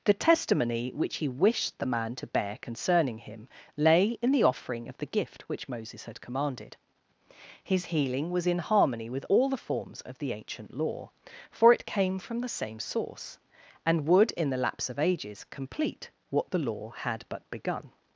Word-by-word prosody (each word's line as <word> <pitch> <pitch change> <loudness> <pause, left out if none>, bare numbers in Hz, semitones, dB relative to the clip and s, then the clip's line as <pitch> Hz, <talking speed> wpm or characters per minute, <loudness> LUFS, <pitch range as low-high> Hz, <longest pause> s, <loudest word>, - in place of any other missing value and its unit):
The 205 - +7
testimony 125 - +3
which 155 - -1
he 155 - -1
wished 185 - +2
the 140 - -3
man 120 -2 -1
to - - -8
bear 100 +1 -2
concerning 130 0 +1
him 110 +1 -14 0.3
lay 170 +9 +5
in 240 +3 +2
the 275 -4 +4
offering 125 -1 +1
of 130 - -13
the 150 - -4
gift 205 +7 -3
which 145 - -7
Moses 115 -2 -8
had 115 -1 -12
commanded. 135 +1 -4 0.8
His 185 -2 0
healing 145 0 0
was 180 0 0
in 175 0 +2
harmony 135 - +2
with 130 +2 -5
all 260 +7 +5
the 270 - -1
forms - - -6
of - - -13
the - - -3
ancient - - -10
law; - - -3 0.4
for 235 +1 +9
it - - -2
came 190 -2 0
from 235 +5 -5
the 250 - -4
same 110 - -5
source, 110 - -5 0.5
and 165 -3 +3
would 190 +7 +6
in 155 -5 -1
the 130 - -1
lapse 130 0 -1
of 125 - -9
ages 150 - -1
complete 140 - -5 0.2
what - - -1
the 180 - +1
law 115 -6 -4
had 115 -3 -4
but - - -9
begun. - - -5
145 Hz, 185 wpm, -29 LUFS, 120-185 Hz, 0.8 s, for